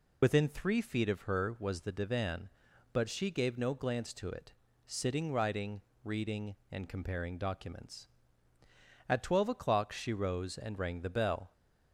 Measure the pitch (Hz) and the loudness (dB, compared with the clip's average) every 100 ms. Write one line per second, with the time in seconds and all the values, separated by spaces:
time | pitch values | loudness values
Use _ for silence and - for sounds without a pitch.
0 | _ _ 131 147 151 - 185 226 - 127 | _ _ 6 6 4 0 0 0 2 2
1 | 107 95 - 95 98 117 98 90 104 92 | 2 2 0 0 0 0 -2 -2 -4 -4
2 | 101 120 101 82 101 - _ - _ 123 | 0 0 0 -2 -8 -18 _ -20 _ 0
3 | 110 - 190 165 127 120 120 135 127 120 | 0 0 -2 2 0 2 -2 0 -2 -2
4 | 113 - 90 - - - _ _ - - | -4 -6 -6 -6 -12 -20 _ _ -10 -2
5 | 131 139 160 131 107 104 101 104 _ _ | 0 0 0 2 2 0 -4 -6 _ _
6 | 107 107 107 107 104 101 _ 98 90 95 | -4 -2 0 -2 -4 -10 _ -8 -6 -4
7 | 92 90 87 90 95 95 - - - - | -2 -2 -2 -2 -4 -4 -8 -10 -12 -16
8 | - _ _ _ _ _ - - - - | -18 _ _ _ _ _ -20 -20 -20 -20
9 | - 123 - 180 208 247 - 107 104 - | -2 -2 2 2 2 -2 4 4 2 -4
10 | - 104 98 90 92 - 110 95 87 87 | -4 0 0 0 -4 -6 -8 -2 -2 -2
11 | 90 113 107 87 95 _ _ _ _ | -2 0 2 0 -4 _ _ _ _